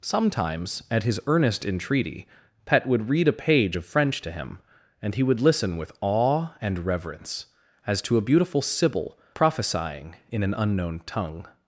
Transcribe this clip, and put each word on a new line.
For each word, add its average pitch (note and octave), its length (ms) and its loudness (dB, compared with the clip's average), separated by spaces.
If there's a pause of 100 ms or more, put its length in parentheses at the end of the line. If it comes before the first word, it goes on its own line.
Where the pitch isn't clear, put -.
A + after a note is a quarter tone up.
Sometimes, F#2 880 -2
at A2+ 140 2
his A2 240 0
earnest C#3+ 360 2
entreaty, G2+ 640 -2 (400)
Pet - 220 4
would A2+ 220 2
read D#3+ 180 4
a - 160 0
page A2 340 4
of E2+ 100 -4
French C#3+ 360 0
to E2 100 -8
him; C2+ 300 -10 (420)
and G#2 140 -2
he C3 80 2
would B2+ 160 2
listen A#2+ 360 2
with D#2+ 140 -8 (100)
awe C3 500 0 (100)
and F2+ 260 -4
reverence, E2+ 600 -6 (380)
as G#2 180 -2
to A#2+ 140 2
a G#2+ 60 4
beautiful D3 400 2
sibyl - 560 -2 (160)
prophesying E2 800 -2 (160)
in G#2+ 140 -2
an G2 100 0
unknown F#2 500 0
tongue. F2 440 -6 (180)